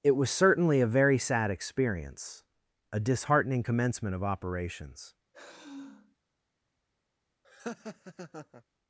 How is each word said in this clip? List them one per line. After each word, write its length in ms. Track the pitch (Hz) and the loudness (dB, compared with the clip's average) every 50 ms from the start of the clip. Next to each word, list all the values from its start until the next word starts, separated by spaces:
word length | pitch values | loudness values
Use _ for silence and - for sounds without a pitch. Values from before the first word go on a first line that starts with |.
| - | 4
It 120 | 143 135 | 4 4
was 160 | 135 139 123 | 4 2 0
certainly 500 | - - 185 190 180 160 175 165 147 135 | 2 4 6 6 6 6 4 4 4 4
a 60 | 123 | 4
very 320 | 110 113 135 135 139 135 120 | 4 4 4 4 4 4 2
sad 320 | - - 131 113 110 101 | 0 0 0 0 0 0
experience 920 | 95 - - - - - 131 120 98 85 71 69 64 - - - - - _ _ _ _ _ _ _ _ _ _ - | -2 -4 -8 -8 -2 -2 0 0 -2 -4 -6 -10 -12 -14 -16 -16 -18 -20 _ _ _ _ _ _ _ _ _ _ -6
a 60 | 107 | -4
disheartening 640 | 107 127 131 110 - - 147 147 - 131 131 123 | 0 0 -2 -2 0 2 2 2 2 0 -2 -4
commencement 540 | 110 - 117 120 123 123 117 - 117 101 92 | -2 0 0 0 0 0 -2 -4 -4 -4 -4
of 80 | 92 98 | -4 -4
operations. 920 | 101 98 - - 90 90 90 90 87 - - 80 67 64 - - - _ _ _ _ _ - - - - - - 285 277 277 277 - - - _ _ _ _ _ _ _ _ _ _ _ _ _ _ _ _ _ _ _ _ _ _ _ _ _ _ _ _ _ _ - - - 240 220 _ _ 226 - _ _ 185 - - 180 160 - 156 147 _ - 120 _ _ _ _ _ | -4 -4 -4 -4 -6 -4 -4 -4 -6 -8 -12 -16 -16 -16 -18 -20 -20 _ _ _ _ _ -20 -20 -20 -20 -20 -18 -16 -16 -16 -16 -18 -20 -20 _ _ _ _ _ _ _ _ _ _ _ _ _ _ _ _ _ _ _ _ _ _ _ _ _ _ _ _ _ _ -20 -12 -12 -12 -12 _ _ -16 -16 _ _ -20 -18 -18 -18 -16 -16 -18 -18 _ -20 -20 _ _ _ _ _